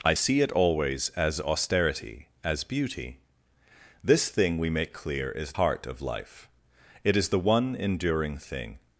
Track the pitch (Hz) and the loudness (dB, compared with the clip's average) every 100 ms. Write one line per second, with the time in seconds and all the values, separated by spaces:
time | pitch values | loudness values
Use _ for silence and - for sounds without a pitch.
0 | 80 82 - 139 139 - 90 78 71 67 | 2 0 0 2 2 4 2 2 0 -2
1 | - - 78 78 71 78 - 92 82 - | -6 -2 -2 -2 -2 -2 0 2 2 -2
2 | 55 57 - _ 85 76 - 135 135 - | -12 -16 -20 _ -6 -4 -4 -4 -4 -6
3 | 62 62 _ _ _ _ _ - - _ | -10 -14 _ _ _ _ _ -20 -20 _
4 | 92 160 - - 90 82 82 80 80 - | 4 4 4 2 2 2 0 0 -2 -6
5 | - 69 65 - 73 - 85 - - 64 | -6 -4 -4 -6 -6 0 0 0 -6 -8
6 | 65 55 - - - _ _ _ - - | -6 -6 -10 -20 -20 _ _ _ -20 -2
7 | 101 101 90 98 92 113 127 127 98 90 | 2 2 2 2 4 2 2 -2 -2 0
8 | 87 80 76 73 - 67 55 53 _ | 0 0 -2 -6 -8 -8 -8 -14 _